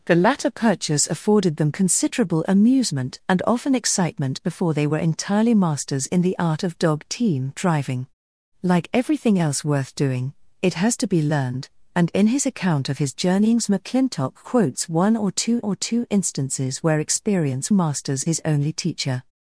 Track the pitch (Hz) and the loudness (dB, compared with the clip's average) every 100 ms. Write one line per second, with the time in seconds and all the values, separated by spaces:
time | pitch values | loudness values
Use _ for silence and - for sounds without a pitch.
0 | - 170 202 285 285 - 226 170 - 147 | 2 4 4 2 -4 0 0 0 0 0
1 | - 175 - 214 190 151 151 - 190 - | 0 -2 0 2 2 0 -2 2 0 2
2 | 302 - 202 160 160 196 220 262 233 139 | 0 -2 0 0 2 4 6 4 0 -2
3 | 127 - - 185 - 240 294 254 - - | -6 -8 -2 0 0 0 0 0 0 0
4 | 165 - 135 135 180 - 175 147 147 151 | 0 -2 -4 -4 -6 -2 -2 0 0 0
5 | 165 156 - 208 226 220 175 143 - 139 | 0 -2 -2 2 4 4 2 0 -4 -4
6 | 139 180 180 185 170 156 185 - 165 151 | 0 0 0 0 -2 0 -4 0 0 0
7 | - - 240 135 135 - 190 156 139 127 | -4 -2 0 0 -4 -2 0 0 0 -6
8 | 131 _ _ _ _ _ 180 175 - 240 | -6 _ _ _ _ _ 0 0 2 -2
9 | 254 302 240 190 160 143 151 143 135 - | 0 0 2 2 0 -2 -2 -2 -2 -2
10 | 139 127 131 - - _ 185 165 214 - | -2 -2 -6 -10 -20 _ -2 0 -2 0
11 | 233 175 151 151 127 127 - - - 180 | 0 0 2 0 -2 -6 -10 -20 -6 0
12 | 170 185 214 277 277 - 185 147 135 139 | 0 2 2 2 -2 -2 -2 0 -2 -4
13 | 143 - 180 190 214 233 - 196 - 262 | -4 -2 0 2 2 2 0 -2 0 0
14 | 262 - 131 - - 247 160 - - 160 | 0 -2 -6 -6 -2 0 0 -2 -4 0
15 | 196 226 202 - - 233 214 185 - 233 | 2 2 -2 -2 -2 -2 -2 -4 -2 -2
16 | 233 202 - - 135 - 131 131 165 156 | 0 0 0 -4 -4 -2 -4 -2 0 0
17 | 151 - - 196 147 131 - 202 165 139 | 0 -2 0 0 0 -2 0 2 2 -2
18 | - 135 165 160 160 151 143 - 165 - | -4 -4 -2 -2 0 0 0 -2 -4 -4
19 | 143 127 _ _ | -4 -4 _ _